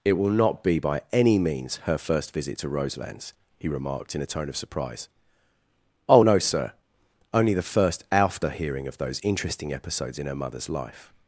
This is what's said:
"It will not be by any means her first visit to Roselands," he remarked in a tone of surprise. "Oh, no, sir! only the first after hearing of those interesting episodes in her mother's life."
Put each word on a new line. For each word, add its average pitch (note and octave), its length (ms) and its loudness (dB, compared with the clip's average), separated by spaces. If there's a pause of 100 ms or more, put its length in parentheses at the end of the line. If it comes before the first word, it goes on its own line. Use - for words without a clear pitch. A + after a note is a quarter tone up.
"It G2+ 100 4
will G2 180 2
not G#2+ 320 2
be E2+ 160 2
by D2 220 -2 (120)
any A#2 240 6
means C#2+ 460 -2
her D#2+ 140 0
first D#2 360 -4
visit C#2 260 -6
to D2 100 -6
Roselands," C2+ 640 -6 (260)
he - 80 -6
remarked C#2 480 -6
in D2+ 60 -4
a C#2+ 40 -4
tone D2+ 240 -6
of C2+ 80 -10
surprise. - 520 -8 (1000)
"Oh, B2+ 140 10
no, A2 180 6
sir! C2+ 340 -2 (600)
only A2+ 200 4
the F2+ 80 2
first F#2 500 0
after F#2+ 380 2
hearing C2+ 380 -6
of C2 100 -12
those C2+ 240 -6
interesting F2+ 520 -4
episodes C2+ 440 -8
in C#2+ 80 -6
her C#2 100 -4
mother's B1+ 340 -8
life." C#2 440 -8 (140)